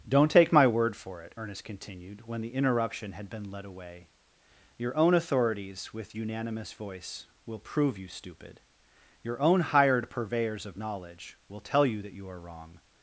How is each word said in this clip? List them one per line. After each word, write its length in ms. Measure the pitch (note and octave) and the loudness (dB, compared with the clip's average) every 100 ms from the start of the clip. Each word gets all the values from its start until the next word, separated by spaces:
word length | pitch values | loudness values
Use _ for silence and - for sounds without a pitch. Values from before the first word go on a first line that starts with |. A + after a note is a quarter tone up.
| - | 4
"Don't 240 | C3+ D3+ | 4 8
take 200 | F3 E3 | 8 8
my 140 | D#3+ | 8
word 300 | C3+ A2+ A#2 | 6 4 0
for 260 | G#2+ F#2+ F2+ | -2 -12 -12
it," 140 | E2 | -14
Ernest 300 | - G#2+ G2 | -12 -10 -10
continued, 600 | - G2 - F#2 F2+ G#2 | -12 -12 -12 -12 -12 -14
when 140 | A2+ A#2 | -8 -6
the 140 | A2+ | -4
interruption 580 | B2+ C3+ A#2+ A2+ - G#2 | 0 2 2 0 -4 -8
had 160 | G2+ G2 | -10 -10
been 220 | A2 G2+ | -10 -8
led 140 | G2 | -10
away. 420 | G2 F#2 F2+ F2 F#2 _ _ _ _ _ _ - | -10 -12 -14 -14 -20 _ _ _ _ _ _ -6
"Your 180 | A#2+ | -2
own 180 | D#3 E3+ | 4 6
authorities 800 | F3 E3+ C3+ A#2 G2+ G2 F#2+ - | 6 4 2 2 0 -8 -10 -10
with 220 | A2 G2+ | -10 -8
unanimous 560 | A2 A2 A2 A2+ A2 G#2+ | -6 -4 -4 -4 -6 -8
voice 560 | - G#2 F#2 - - - _ | -10 -10 -8 -12 -14 -16 _
will 140 | - A2 | -12 -12
prove 400 | - - C#3+ G2+ | -4 0 0 0
you 80 | F#2+ | -10
stupid. 540 | - F#2 E2 F2 - _ _ _ _ _ _ | -12 -14 -14 -18 -18 _ _ _ _ _ _
Your 180 | A#2 A#2+ | -8 2
own 180 | D3 F#3 | 4 4
hired 500 | D3 C#3+ C#3 B2+ A#2 | 6 6 6 4 0
purveyors 560 | - G#2+ A#2 A2+ G#2+ | -6 -2 0 -2 -4
of 120 | G2+ F2 | -10 -8
knowledge 600 | A2 G2+ F2 E2+ - - _ | -6 -6 -8 -14 -18 -18 _
will 100 | G2+ | -14
tell 260 | - C#3+ | 0 2
you 160 | C#3+ G#2+ | 2 0
that 120 | G2+ | -8
you 160 | F#2+ F#2+ | -10 -10
are 100 | F2+ | -10
wrong. 400 | E2+ E2 D#2+ F2 _ _ | -12 -12 -14 -18 _ _